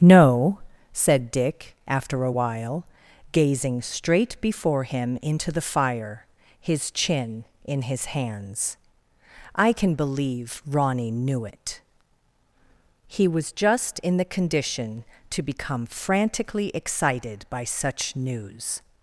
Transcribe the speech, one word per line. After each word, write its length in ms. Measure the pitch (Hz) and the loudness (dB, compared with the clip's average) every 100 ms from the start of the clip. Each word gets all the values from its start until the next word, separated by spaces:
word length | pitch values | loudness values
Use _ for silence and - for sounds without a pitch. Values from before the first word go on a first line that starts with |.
"No," 540 | 175 185 143 123 147 202 - - _ | 12 12 10 6 0 -2 -12 -20 _
said 380 | - - 139 117 | -2 2 2 2
Dick, 460 | 135 127 - - _ - | 0 0 -2 -20 _ -4
after 360 | 135 - 131 | -4 -2 -2
a 80 | 127 | -2
while, 580 | 123 120 113 113 156 - - - - - | 0 -2 -4 -6 -8 -10 -20 -20 -20 -2
gazing 500 | 165 143 135 135 123 | 2 4 2 -2 -4
straight 580 | - - - 170 233 - | -6 -6 2 2 2 -2
before 440 | 220 - 170 139 | -4 -2 0 0
him 340 | 127 131 120 123 | -2 -4 -4 -4
into 300 | 151 151 - | -4 -4 -2
the 100 | 160 | -4
fire, 680 | - 151 131 117 107 107 _ _ _ _ | -2 0 0 -2 -8 -14 _ _ _ _
his 320 | - 156 - | -4 -2 -2
chin 520 | - - 147 117 110 - _ | -4 -2 -2 -2 -10 -14 _
in 180 | - 139 | -6 -4
his 240 | 123 131 - | -4 -6 -4
hands; 680 | 147 120 104 101 98 - - _ _ _ _ _ - - - | -4 -4 -6 -10 -8 -8 -8 _ _ _ _ _ -20 -8 2
"I 160 | 214 | 2
can 220 | 226 196 | 4 0
believe 680 | 151 143 135 139 123 117 - | 2 0 0 -2 -4 -8 -12
Ronnie 460 | 147 143 139 127 117 | -2 0 2 0 -2
knew 340 | 117 131 131 | -2 -2 -2
it. 360 | 107 - - - _ _ _ _ _ _ _ _ _ _ _ _ - | -6 -10 -12 -12 _ _ _ _ _ _ _ _ _ _ _ _ -12
He 180 | - 185 | 0 2
was 240 | 165 147 | 2 -4
just 480 | - 208 247 - - | 0 2 2 -2 -6
in 200 | 180 180 | -2 0
the 60 | |
condition 800 | 185 - 175 156 - - 113 110 - - - | -2 -2 0 0 -2 -6 -8 -10 -14 -20 -8
to 120 | - | -6
become 420 | 139 135 - 127 117 | -6 -6 -6 -6 -6
frantically 840 | - - 196 220 - 220 208 208 | -8 0 0 2 -2 -6 -4 -4
excited 720 | - - - 147 127 117 104 - | -6 -6 -2 -2 -2 -8 -14 -10
by 160 | 123 | -8
such 500 | 120 - 139 - - | -6 -4 -4 -4 -6
news. 680 | 139 131 120 101 107 - - _ _ | -4 -4 -6 -8 -12 -10 -10 _ _